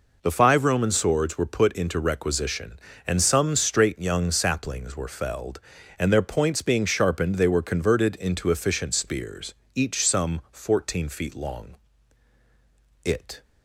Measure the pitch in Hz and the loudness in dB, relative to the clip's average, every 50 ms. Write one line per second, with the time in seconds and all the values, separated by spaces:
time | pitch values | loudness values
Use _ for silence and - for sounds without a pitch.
0 | _ _ _ _ _ - - - 120 123 139 147 131 143 131 123 117 110 95 - | _ _ _ _ _ -2 4 6 6 6 6 4 4 2 2 2 0 0 0 0
1 | - 90 80 78 80 78 - - 85 - - - 110 104 - 95 87 85 - 85 | 2 2 2 2 0 -2 0 -2 -4 -4 2 2 2 2 2 0 -4 -2 -2 -2
2 | 78 80 76 - - 78 73 76 73 67 - - - 57 - - - - - - | -2 -2 -2 -2 -4 -4 -4 -2 -4 -4 -6 -8 -10 -14 -16 -20 -20 -20 -20 -12
3 | _ - 87 90 87 - - 135 147 156 151 - - - - 117 110 107 - - | _ -2 0 2 2 4 4 4 2 2 0 0 -2 0 4 4 4 4 2 -2
4 | 87 90 87 90 87 87 82 - - 90 78 76 - 76 67 64 64 64 65 67 | -2 0 0 0 0 0 0 0 0 0 -2 -2 -6 -8 -8 -8 -10 -10 -10 -10
5 | 65 64 - - - 64 58 65 60 65 65 - _ - - - - - - - | -10 -10 -8 -8 -6 -6 -6 -6 -8 -12 -12 -14 _ -20 -20 -20 -20 -20 -6 0
6 | 90 95 107 110 98 - - 151 151 160 156 - - - 123 113 110 95 - - | 2 4 4 4 4 2 0 0 0 2 0 -2 0 0 2 2 2 -2 0 2
7 | 107 92 80 - 87 85 98 92 92 90 90 87 82 - 92 85 80 104 117 113 | 2 2 2 0 -2 -2 2 2 4 4 4 2 0 0 -2 0 2 2 2 4
8 | 113 110 - - 95 92 90 - - 87 82 - - 98 - - - 71 - - | 2 0 0 -2 -4 -4 -4 0 0 0 0 0 0 -2 -2 -2 -4 -4 -4 -4
9 | - - 73 67 57 53 50 50 - - - _ _ _ _ 131 131 131 - - | -4 -4 -6 -8 -6 -10 -12 -14 -14 -16 -16 _ _ _ _ -2 -2 -2 -2 -2
10 | - - - 98 85 82 82 82 - _ _ - - - 110 104 - - - 90 | 0 0 2 2 0 0 -2 -4 -6 _ _ -12 0 2 2 2 2 -2 -4 -4
11 | 80 76 - - 82 73 - 64 73 69 62 58 55 50 65 _ _ _ _ _ | -4 -4 -6 -8 -8 -8 -8 -8 -8 -8 -8 -10 -12 -16 -20 _ _ _ _ _
12 | _ _ _ _ _ _ _ _ _ _ _ _ _ _ _ _ _ _ _ _ | _ _ _ _ _ _ _ _ _ _ _ _ _ _ _ _ _ _ _ _
13 | _ 87 78 - _ - - - _ _ _ _ | _ -4 -4 -4 _ -16 -18 -18 _ _ _ _